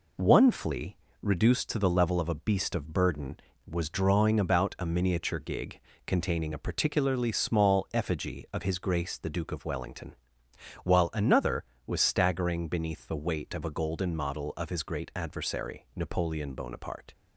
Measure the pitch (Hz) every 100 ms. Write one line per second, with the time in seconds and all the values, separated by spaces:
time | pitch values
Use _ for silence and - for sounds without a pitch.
0 | _ - 92 151 254 - 82 65 82 -
1 | _ _ 104 90 113 123 - 107 95 90
2 | 87 90 80 76 - 98 - 85 76 85
3 | 92 78 67 76 - _ - 85 78 -
4 | 95 101 107 110 90 90 95 - 85 85
5 | 92 85 - 82 73 65 64 - _ _
6 | - 92 85 85 78 76 - - 151 -
7 | 135 127 120 - - 110 101 98 - 120
8 | - 82 - 69 - 104 98 90 98 87
9 | 87 - 87 80 80 76 80 67 60 -
10 | - - _ _ _ _ - - 87 90
11 | 85 107 107 247 92 65 - _ - 90
12 | - - 92 87 87 85 82 85 80 80
13 | - 78 80 80 - 85 78 76 80 82
14 | 92 82 71 71 73 - 82 85 - 78
15 | 82 92 80 - - 62 58 - _ -
16 | 82 92 82 80 71 65 62 60 - -
17 | - _ _